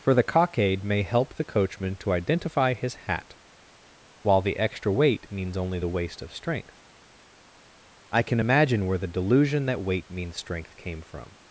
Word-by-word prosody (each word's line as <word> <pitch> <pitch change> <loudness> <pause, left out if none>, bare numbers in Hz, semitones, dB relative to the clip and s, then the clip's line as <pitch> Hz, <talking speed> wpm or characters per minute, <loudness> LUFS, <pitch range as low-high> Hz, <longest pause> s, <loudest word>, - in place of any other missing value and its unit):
For 135 - +4
the 125 - +6
cockade 110 - +2
may 100 0 +1
help 120 +6 0
the 155 - -2
coachman 95 -5 -2
to 100 +1 -3
identify 130 - +1
his 125 +2 -5
hat - - -4 0.9
while 95 -2 +5
the 100 +1 -1
extra 110 0 -1
weight 135 0 +2
means 95 -2 -6
only 90 -1 -3
the 90 0 -3
waste 85 -1 -5
of - - -12
strength. - - -7 1.2
I 115 +2 +3
can 120 -1 0
imagine 120 -2 +4
where 95 0 0
the 95 - -4
delusion 135 +11 +3
that 130 -4 -1
weight 95 -1 -3
means 90 -2 -8
strength 85 -2 -8
came 85 -3 -9
from. 85 - -16
100 Hz, 170 wpm, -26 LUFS, 95-125 Hz, 1.2 s, the